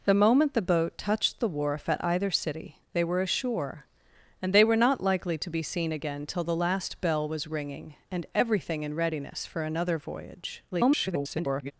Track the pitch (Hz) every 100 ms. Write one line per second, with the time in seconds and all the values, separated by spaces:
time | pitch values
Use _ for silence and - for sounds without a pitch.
0 | - 196 208 262 302 - 180 170 165 -
1 | - 214 - - 220 147 147 151 - 160
2 | 175 180 196 - 160 156 - - _ -
3 | 170 180 185 - 254 214 139 147 - _
4 | _ - - _ 185 196 220 226 240 277
5 | 190 185 180 160 - 165 160 180 165 156
6 | 147 143 147 180 165 165 175 190 - -
7 | 170 156 151 156 - 156 143 143 160 -
8 | _ 180 - 208 226 208 - 156 151 151
9 | 165 156 139 - - 170 156 160 175 165
10 | 156 151 160 - - - _ 180 254 294
11 | - 165 139 165 156 135 131